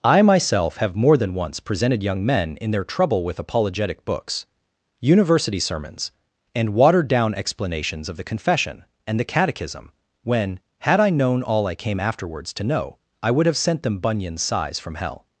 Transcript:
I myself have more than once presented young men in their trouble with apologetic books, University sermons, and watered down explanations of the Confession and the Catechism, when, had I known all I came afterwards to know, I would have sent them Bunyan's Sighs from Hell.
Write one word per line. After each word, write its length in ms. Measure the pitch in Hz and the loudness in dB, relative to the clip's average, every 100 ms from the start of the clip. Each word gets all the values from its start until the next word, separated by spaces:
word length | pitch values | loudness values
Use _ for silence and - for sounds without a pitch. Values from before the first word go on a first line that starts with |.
I 200 | 117 165 | 6 6
myself 540 | 208 190 - 101 82 - | 8 6 4 0 0 -2
have 180 | 107 | -4
more 200 | 92 127 | 2 4
than 200 | 151 101 | 4 2
once 240 | 90 82 - | -2 -6 -8
presented 420 | - 101 120 117 | -6 -2 0 0
young 240 | 98 95 | -2 -2
men 320 | 107 131 82 76 | 0 0 0 -4
in 140 | 113 | -4
their 120 | 104 | -4
trouble 400 | 92 - 180 104 | -4 -2 0 2
with 140 | 87 - | -2 -6
apologetic 680 | 85 117 104 90 104 80 | -2 0 0 -2 -4 -4
books, 440 | - 90 - - - _ _ _ _ _ | -6 -6 -6 -10 -10 _ _ _ _ _
University 600 | 120 190 170 165 - 98 | 4 4 6 2 0 -4
sermons, 520 | - 80 71 - - _ _ _ _ | -4 -6 -8 -10 -12 _ _ _ _
and 180 | 120 113 | -2 0
watered 340 | 101 143 180 131 | 6 6 6 2
down 280 | 123 110 | 0 0
explanations 760 | 98 - - 95 82 76 78 78 | -2 -8 -6 -4 -4 -6 -8 -10
of 80 | 85 | -10
the 60 | |
Confession 600 | - 110 - 165 - 62 _ _ | -8 -4 0 0 -2 -8 _ _
and 140 | - 110 | -4 -4
the 60 | |
Catechism, 680 | 120 156 180 - 76 62 - _ _ _ | -2 0 0 -2 -10 -10 -16 _ _ _
when, 360 | 117 120 98 92 _ _ | -2 0 0 -6 _ _
had 200 | - 185 | 0 4
I 120 | 208 | 4
known 320 | 156 127 127 | 4 2 0
all 240 | 123 110 101 | 0 0 0
I 80 | |
came 240 | 87 - 98 | -4 -4 -2
afterwards 520 | 101 - 87 80 - | -2 -4 -10 -10 -12
to 100 | - | -6
know, 340 | 110 147 65 - _ _ | -2 -2 -4 -12 _ _
I 80 | 110 | 0
would 160 | 127 | 2
have 120 | 165 151 | 2 2
sent 260 | - 165 | -2 0
them 160 | 131 98 | -2 -2
Bunyan's 420 | 113 110 90 82 | -2 -2 -4 -6
Sighs 380 | - 107 76 - | -4 -2 -4 -8
from 160 | - | -10
Hell. 320 | 80 87 - _ _ | -8 -8 -8 _ _